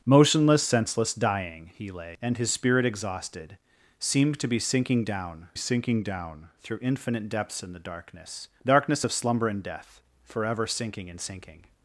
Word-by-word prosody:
Motionless, 150 +3 +8
senseless, 115 -3 +1
dying, 85 -6 -3
he 100 -1 -11
lay, 85 -2 -13
and 120 0 -2
his 120 -2 +1
spirit 125 0 +3
exhausted 100 -5 -6 0.4
Seemed 145 +1 +2
to 140 - -2
be 120 -1 +1
sinking 125 +1 +1
down 90 -5 -8
sinking 120 +1 -1
down 85 -5 -9
through 110 - -7
infinite 125 -4 -3
depths 105 -2 -5
in 90 - -13
the 90 - -15
darkness, 85 0 -13 0.2
Darkness 140 +2 +4
of 120 - -1
slumber 120 -1 +1
and 100 -2 -5
death, - - -12 0.3
forever 115 0 -2
sinking 105 -6 -5
and 85 0 -15
sinking. 95 0 -10
110 Hz, 155 wpm, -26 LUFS, 95-125 Hz, 0.4 s, Motionless